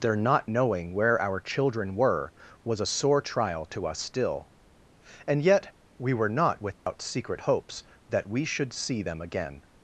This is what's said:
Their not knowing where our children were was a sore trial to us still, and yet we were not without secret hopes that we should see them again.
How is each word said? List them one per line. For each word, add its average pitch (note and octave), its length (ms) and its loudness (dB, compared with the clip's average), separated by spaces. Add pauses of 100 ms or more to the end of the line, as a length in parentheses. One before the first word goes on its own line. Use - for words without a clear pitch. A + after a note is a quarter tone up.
Their A2+ 140 2
not A#2 340 2
knowing G#2 460 0
where A2+ 260 4
our F#2+ 180 -2
children A2 560 -2
were F#2+ 380 2 (300)
was A2+ 180 -2
a F#2+ 60 0
sore C#3+ 340 2
trial F2 460 -2
to G2 180 -6
us D#2 140 -4
still, F2+ 520 -4 (760)
and D3 160 2
yet F#3+ 320 4 (240)
we B2 120 0
were A2 220 2
not C#3+ 260 2
without - 440 -6
secret - 380 -6
hopes - 420 -2 (260)
that G2+ 180 0
we A#2 160 -2
should C#3 300 -4
see A2+ 300 -4
them E2 180 -4
again. D#2+ 420 -6 (220)